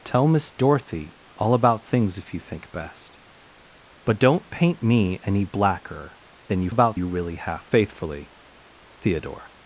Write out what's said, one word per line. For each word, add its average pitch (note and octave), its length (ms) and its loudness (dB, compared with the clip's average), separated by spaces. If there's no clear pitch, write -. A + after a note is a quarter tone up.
Tell C3 240 2
Miss D#3 240 2
Dorothy B2+ 640 -2
all A2 160 2
about A#2+ 320 2
things G#2 320 0
if - 160 -14
you F2 60 -8
think - 320 -14
best, - 480 -14
but G#2+ 140 0
don't C#3 300 4
paint F3 320 0
me A2 420 2
any G2 220 0
blacker F2+ 760 -4
than F#2 140 0
you F#2 80 -2
about A2+ 320 2
you F2+ 140 -4
really F2 280 -4
have - 360 -8
faithfully, D#2+ 640 -2
"'Theodore.'" D#2 540 -6